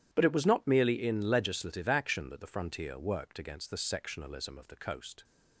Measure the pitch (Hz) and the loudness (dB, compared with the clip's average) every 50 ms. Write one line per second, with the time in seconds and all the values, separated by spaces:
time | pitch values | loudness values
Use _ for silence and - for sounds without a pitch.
0 | _ _ _ - 170 160 151 156 127 190 226 - _ 143 131 131 127 120 120 110 | _ _ _ 4 4 6 4 4 6 6 4 4 _ 4 6 6 6 4 2 2
1 | 113 117 110 107 101 104 120 123 98 98 90 - - 85 - 92 82 110 139 147 | 0 0 0 0 2 4 2 2 2 0 -4 -4 -6 -6 -6 -4 0 0 0 0
2 | 139 - - 92 73 64 69 - - - - 98 85 85 - - 82 69 67 65 | 0 -2 -4 -4 -4 -8 -10 -12 -14 -8 -4 -4 -4 -4 -4 -6 -6 -6 -6 -6
3 | 76 101 101 80 - _ - - 76 - 73 76 - - - - - - 101 85 | -2 -2 -2 -2 -4 _ -12 -12 -10 -10 -10 -10 -10 -8 -8 -6 -4 -4 -4 -6
4 | - - - - 76 65 71 67 - 69 67 67 - - - _ - - 76 67 | -6 -8 -10 -8 -10 -10 -8 -8 -10 -10 -10 -14 -16 -18 -18 _ -8 -8 -8 -8
5 | - - - - - _ _ _ _ _ _ _ | -10 -16 -18 -18 -20 _ _ _ _ _ _ _